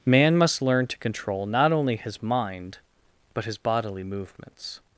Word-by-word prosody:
Man 140 +6 +7
must 170 -5 +4
learn 130 -1 +3
to - - -6
control 100 -3 -5
not 130 +9 +4
only 145 -7 +1
his 110 -1 -11
mind 100 -6 -4 0.6
but 115 - -4
his 110 -2 -6
bodily 110 -4 -3
movements. 95 -1 -11
115 Hz, 155 wpm, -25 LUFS, 100-130 Hz, 0.6 s, Man